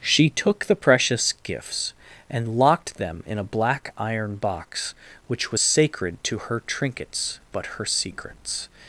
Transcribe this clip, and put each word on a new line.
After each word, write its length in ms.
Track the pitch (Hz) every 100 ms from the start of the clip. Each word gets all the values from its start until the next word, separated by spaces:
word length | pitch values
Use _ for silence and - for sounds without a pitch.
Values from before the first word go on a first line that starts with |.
She 280 | - - 151
took 360 | - - -
the 100 | -
precious 580 | 196 - 123 - 120 - -
gifts 500 | - 76 - - - - - - -
and 280 | 123 113 113
locked 400 | 139 170 - -
them 260 | 90 82
in 120 | 78 107
a 60 |
black 500 | 104 110 113 139 - -
iron 380 | 110 110 107
box 580 | 101 104 87 - - - - - - -
which 240 | 120 -
was 100 | -
sacred 680 | - - 156 - 87 85
to 140 | - 110 -
her 140 | 117 -
trinkets 720 | - 139 - - - - - _
but 120 | 98 - -
her 80 | 104
secrets. 800 | - 95 - - - - - - -